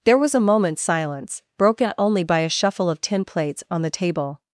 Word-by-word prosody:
There 235 +2 +7
was 290 +1 +1
a 260 - +4
moment's 205 -7 +2
silence, 155 -5 -3 0.2
broken 220 +3 +3
only 205 -3 +2
by 170 0 +2
a 160 - 0
shuffle 195 +2 0
of 160 -2 -3
tin 195 -2 -1
plates 150 -4 -4
on 170 -1 -2
the 160 - -2
table. 150 -5 -4
180 Hz, 210 wpm, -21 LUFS, 160-205 Hz, 0.2 s, There